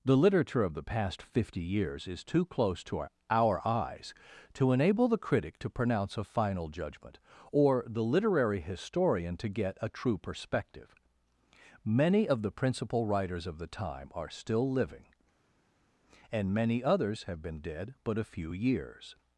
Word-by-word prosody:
The 135 +1 +6
literature 160 - +5
of 90 -6 -1
the - - -8
past - - -3
fifty 95 - -2
years 90 -4 -2
is 90 -2 -8
too 165 +2 +2
close 90 - -1
to - - -5
our - - -7 0.2
our 115 -1 +4
eyes 115 -1 -2 0.4
to 130 -1 +4
enable 205 - +5
the 230 -2 +3
critic - - -1
to - - -5
pronounce 115 -5 0
a 110 - -2
final 95 -6 -1
judgment, 75 - -11 0.3
or 140 -4 +5
the 115 0 -2
literary 125 - +3
historian 90 - -1
to 110 - -4
get 95 -2 -3
a - - -3
true - - -1
perspective. - - -6 0.9
Many 160 - +5
of 135 -6 +2
the 105 -2 -2
principal 125 0 -1
writers 95 -4 -1
of 85 -4 -8
the 85 - -8
time - - -8
are - - -6
still 115 +4 -1
living, 130 -2 -2 1.2
and 100 -4 -1
many 115 +3 +2
others 130 - +2
have 85 -3 -9
been 80 -2 -9
dead 90 - -9
but 115 -2 -1
a 110 - -4
few 85 -2 -8
years. 120 +8 -2
110 Hz, 165 wpm, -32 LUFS, 95-130 Hz, 1.2 s, The